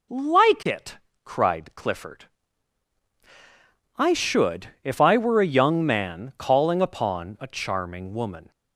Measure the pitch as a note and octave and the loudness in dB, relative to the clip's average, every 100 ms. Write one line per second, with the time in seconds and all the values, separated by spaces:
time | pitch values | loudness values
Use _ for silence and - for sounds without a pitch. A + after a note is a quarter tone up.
0 | _ B3 C#4+ F4 A4+ - D#3+ G#2 - - | _ -6 2 4 4 4 -2 -6 -10 -20
1 | _ _ - - G2 E2 D#2+ - A#2 F#2+ | _ _ -12 0 2 0 -8 -6 -4 -4
2 | E2 - - _ _ _ _ _ _ _ | -8 -18 -20 _ _ _ _ _ _ _
3 | _ _ _ - - _ _ _ _ - | _ _ _ -20 -20 _ _ _ _ -2
4 | D#4 F4 - A#3 G2+ E2+ - _ - - | 0 0 0 2 0 -2 -14 _ -8 2
5 | D3+ A3+ A3+ A3+ F#3+ C3 C3+ E3 D#3+ G#2+ | 4 4 2 0 2 4 4 2 0 0
6 | F#2+ E2 B2+ - - C3+ D#3 F3 F3+ - | -2 -8 -14 -12 0 2 2 0 -2 -2
7 | G#2+ F2+ F2 G#2+ C3+ - - F#2+ F2+ F2+ | -2 -2 -8 -12 -12 -10 -6 -4 -6 -10
8 | F#2+ G#2+ A2 E2 - _ _ | -10 -6 -8 -8 -18 _ _